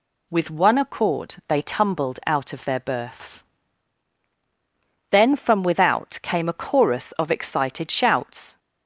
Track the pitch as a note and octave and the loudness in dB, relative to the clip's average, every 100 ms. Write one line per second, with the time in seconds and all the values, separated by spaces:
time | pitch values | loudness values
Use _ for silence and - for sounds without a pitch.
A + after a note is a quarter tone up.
0 | _ _ _ E3 D#3 D#3 F#3+ B3 C4+ - | _ _ _ -4 -4 2 4 4 -2 -2
1 | G#3 C3+ - - - D3 - - G#3 E3+ | 0 0 -6 -16 -2 -2 -2 0 0 0
2 | C3 B2+ - D3 - C3+ - C3 - B2 | -4 -4 -2 -2 -4 -8 -6 -4 -4 -6
3 | A#2+ - - - _ _ _ _ _ _ | -8 -10 -12 -12 _ _ _ _ _ _
4 | _ _ _ _ _ _ _ _ _ _ | _ _ _ _ _ _ _ _ _ _
5 | _ G3+ A#3+ C#4+ - G#3 F3+ E3+ F3 A#2+ | _ 4 4 2 2 2 2 4 2 2
6 | - - - F3 E3 - - C#4 F#3+ B2 | -4 -10 -4 -2 -2 -4 0 2 4 2
7 | - - D#3 - - D3+ C3+ - D#3+ - | -4 -4 -2 -2 0 0 -2 -4 -4 0
8 | A#3+ C#3 - - - - _ _ | 2 2 -2 -8 -10 -12 _ _